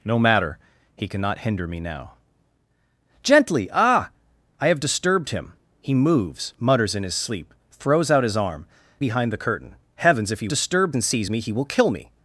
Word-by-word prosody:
No 115 +2 0
matter, 110 -8 +3 0.4
he - - -7
cannot 100 +1 -4
hinder 100 -6 -4
me 85 0 -9
now. 85 -5 -10 1.1
Gently! 290 +2 +5
Ah! - - +4 0.5
I - - +1
have 175 - +3
disturbed 175 +3 0
him. - - -8 0.3
He 135 - -3
moves, 130 - +1
mutters 120 -4 +2
in 100 - -4
his 90 -3 -5
sleep, - - -5 0.2
throws 155 +2 +1
out 140 -3 +5
his 110 -2 -1
arm. 90 -8 -4 0.3
Behind 125 -4 -1
the - - -4
curtain. - - -5 0.2
Heavens! 110 -11 +3
if 110 - -4
he - - -6
disturbed 170 +2 +1
and 125 -3 -2
sees 105 -2 0
me, 110 +1 -2
he 110 -1 -6
will 130 +5 -2
kill 250 - +2
me. - - -9
115 Hz, 180 wpm, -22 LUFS, 100-145 Hz, 1.1 s, Gently